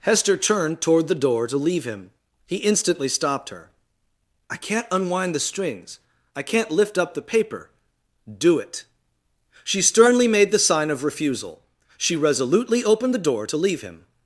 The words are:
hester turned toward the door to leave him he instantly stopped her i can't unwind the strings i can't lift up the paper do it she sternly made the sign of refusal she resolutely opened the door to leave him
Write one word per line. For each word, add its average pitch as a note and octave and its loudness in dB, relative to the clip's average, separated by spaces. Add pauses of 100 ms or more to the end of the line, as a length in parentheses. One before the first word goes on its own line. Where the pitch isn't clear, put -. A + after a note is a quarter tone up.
hester G3+ 2
turned E3 -2
toward E3 4
the F3+ 0
door B2 0
to C3 -4
leave D#3 -2
him G2+ -10 (340)
he F3+ -6
instantly F3+ 0
stopped C#3 -4
her E2+ -18 (800)
i - -10
can't A3 -4
unwind F#3 -2
the D3 -2
strings C3+ -6 (360)
i C#3+ -8
can't A3 -2
lift G#3 0
up F3 -2
the D3 -6
paper G#3+ -4 (680)
do D#3+ 4
it - -12 (800)
she G3 -2
sternly A#3+ 6
made G#3 4
the G#3 2
sign D#3 0
of C#3 -4
refusal A#2+ -4 (360)
she - -2
resolutely D#3 2
opened A3 2
the B3 -2
door B2+ 0
to D#3 -4
leave E3+ -2
him E2+ -18 (200)